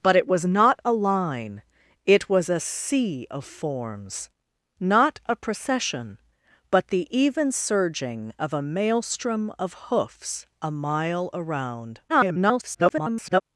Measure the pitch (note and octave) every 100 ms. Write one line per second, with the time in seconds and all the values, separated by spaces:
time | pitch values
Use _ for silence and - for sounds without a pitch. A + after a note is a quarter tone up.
0 | F#3+ F#3 - F#3 F3+ G3 A#3 C4+ B3 A3+
1 | G3+ G3 F3 B2+ A2 G#2 _ _ _ _
2 | - G3 - F#3+ E3+ E3+ - - - C#4
3 | A3+ C3+ - C#3 - - D#3 C3 A#2 G2+
4 | G2 - - _ _ _ _ _ F#3 G#3
5 | D4 - - A#3 - G#3 - B3+ - C3
6 | A2+ G2+ _ _ _ _ _ F#3 - F#3
7 | E3+ B3+ C#4+ C4+ C#4+ - - G#3 F3 D3+
8 | C3 A2+ A2 - D3 D3+ C#3+ F3 G#3+ A#3
9 | - - A#3+ A3 G#3+ - F#3 - - A3+
10 | - - - - - _ D#3 D3+ D3 D3+
11 | D#3+ F3 F3+ F3 D#3+ D3 B2+ A#2 A#2 A2+
12 | _ D#4 F#3+ E3+ G3+ B3 - - F3 D#4
13 | B3 A3+ - - _